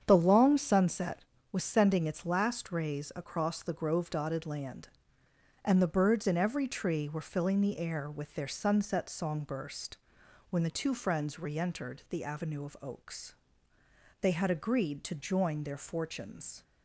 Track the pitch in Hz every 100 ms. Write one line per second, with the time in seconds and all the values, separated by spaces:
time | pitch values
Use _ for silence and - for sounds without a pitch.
0 | - 190 170 208 269 294 - 196 180 -
1 | 180 - _ _ _ 190 - 226 202 185
2 | 156 - 170 180 220 240 - 170 160 143
3 | 147 - - 175 160 - - 151 156 170
4 | 170 160 151 165 156 147 135 - - _
5 | _ _ _ _ _ _ - 185 175 190
6 | 196 226 208 170 208 277 262 - 190 156
7 | 147 156 - 185 180 196 202 - 170 160
8 | 147 147 147 - 139 - 202 208 202 190
9 | - - 160 151 147 135 143 - - -
10 | _ _ - - _ 175 165 - 277 247
11 | - 160 147 151 151 151 175 170 127 135
12 | - 170 143 151 160 143 143 - 139 -
13 | - - - _ _ _ _ _ _ _
14 | - _ 190 165 190 165 - 254 165 143
15 | - 156 - 185 180 151 143 143 - 165
16 | 160 - 101 - - - _ _